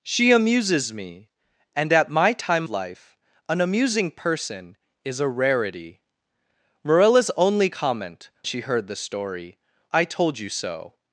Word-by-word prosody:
"She 245 0 +4
amuses 220 - +3
me, 95 -1 -14 0.5
and 155 +2 +1
at 160 -2 +5
my 160 +8 +4
time 170 -7 -1
life 95 - -9 0.3
an 160 +3 -1
amusing 215 +1 +1
person 125 - -6 0.3
is 135 0 -7
a 145 - +1
rarity." 125 -10 -2 0.8
Marilla's 210 +11 +5
only 195 +2 +3
comment 100 - -6
she 125 - -4
heard 120 -4 -3
the 105 - -9
story 95 -2 -8 0.3
"I 165 +1 +3
told 160 -6 -2
you 100 -2 -9
so." - - -7
150 Hz, 135 wpm, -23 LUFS, -, 0.8 s, at